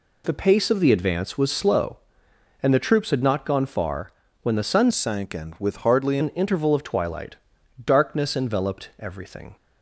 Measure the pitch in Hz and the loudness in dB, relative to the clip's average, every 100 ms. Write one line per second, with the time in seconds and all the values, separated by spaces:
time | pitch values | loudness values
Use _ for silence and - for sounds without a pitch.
0 | _ _ - 147 190 208 - 208 160 104 | _ _ -6 -2 2 2 2 2 4 4
1 | 92 85 95 - 139 - 202 202 - - | 2 -2 -4 -2 -2 0 0 0 -2 -10
2 | _ _ _ _ _ _ 139 131 - 220 | _ _ _ _ _ _ 2 2 4 2
3 | - 131 135 143 - 143 135 - 82 71 | 2 0 2 0 0 -2 -2 -4 -4 -4
4 | 85 _ _ _ 123 110 104 190 247 - | -10 _ _ _ -2 -2 0 2 2 0
5 | - 104 98 85 80 80 101 - 117 127 | -4 -4 -6 -8 -10 -4 -4 0 2 2
6 | 139 139 151 165 196 185 151 147 - 98 | 2 0 -2 -2 -2 0 0 0 -2 -4
7 | 85 78 - - _ _ _ - 120 139 | -4 -6 -12 -18 _ _ _ -10 2 2
8 | 147 156 143 135 127 104 95 95 - - | 2 -2 -2 -2 -2 -2 -2 -4 -14 -14
9 | 104 95 90 - - - _ _ | -12 -12 -14 -16 -18 -20 _ _